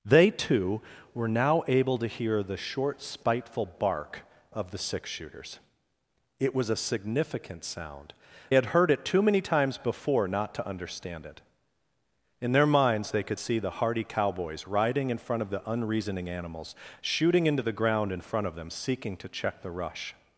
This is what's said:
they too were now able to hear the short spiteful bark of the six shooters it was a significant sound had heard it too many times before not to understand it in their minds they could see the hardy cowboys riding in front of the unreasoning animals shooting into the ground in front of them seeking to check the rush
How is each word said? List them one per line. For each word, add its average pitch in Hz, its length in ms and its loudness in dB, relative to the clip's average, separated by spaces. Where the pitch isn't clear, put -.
they 160 280 8
too 107 500 0
were 117 140 -2
now 131 400 2
able 131 320 2
to 117 80 -2
hear 110 340 0
the 95 160 -4
short 135 440 -4
spiteful - 640 -2
bark 87 560 -2
of 95 200 -6
the 101 60 -10
six - 320 -6
shooters - 500 -12
it 131 160 0
was 123 140 0
a 110 60 2
significant 107 880 -4
sound 73 500 -12
had 127 120 6
heard 170 240 4
it 139 140 2
too 190 180 2
many 208 180 4
times 143 380 0
before 120 480 0
not 98 300 -2
to - 120 -4
understand 87 560 -8
it 73 180 -16
in 123 120 0
their 143 140 6
minds 127 460 4
they 107 100 2
could - 180 -4
see 117 200 -2
the 95 120 -2
hardy 113 340 -2
cowboys 90 640 -2
riding 117 440 0
in 117 80 -2
front 113 240 -4
of 98 80 -4
the 98 200 -2
unreasoning 107 580 -2
animals 85 460 -8
shooting 170 460 2
into 143 160 2
the 110 100 0
ground 107 380 2
in 92 100 -2
front 107 260 -2
of 85 80 -4
them 82 160 -10
seeking 127 480 -4
to 95 100 -12
check - 340 -6
the 95 80 -8
rush 85 440 -6